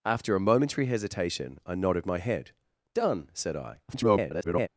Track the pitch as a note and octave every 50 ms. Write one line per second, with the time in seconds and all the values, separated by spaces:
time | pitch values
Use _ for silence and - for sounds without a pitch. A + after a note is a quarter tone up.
0 | _ G#2+ A#2 A2+ - - G#2 F#2+ F#2+ G#2 A2+ C3 C#3+ C3+ - - C3+ B2 B2 A2
1 | G#2 G2 - G2 F2 F2 - - C#2 B1+ C2+ D2 _ - F2 F#2 F#2+ F#2 F2+ F2
2 | E2 F#2 F2+ F2 F2 B2 A2 D#2+ - - _ _ _ _ _ _ _ _ _ A3+
3 | A#3 F#3+ B2 F2 C#2+ _ _ - - F2 D2+ D2 B1+ A1+ A#1 - _ - - -
4 | A#2 A2 G#2 G2 G2+ - - - - E2+ F2 - A2+ - _